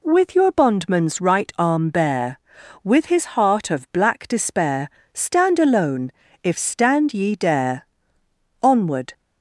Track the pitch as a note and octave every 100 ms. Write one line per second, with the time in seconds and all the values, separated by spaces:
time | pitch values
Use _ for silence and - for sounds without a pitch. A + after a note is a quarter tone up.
0 | D#4+ E4+ F#4 F4+ F#4+ - C4 G3+ - F3+
1 | D#3+ - F3+ G3 - - E3+ E3 D#3+ E3+
2 | D#3 C3 B2 C3 _ - - - F#3+ C#4
3 | - F4 - - G3+ G#3 - D3 - F3+
4 | G#3+ - - A#3 - - D#3 C3+ C#3+ _
5 | _ - - F4 F#4+ E4+ D4+ A3+ D#3 C3
6 | B2+ _ _ _ F3+ E3 - - A#3+ C#4+
7 | D4+ G3+ G3+ G#3 F#3 C#3+ B2+ B2+ _ _
8 | _ _ _ _ _ _ B3+ B3+ F3 C3+
9 | B2+ - _ _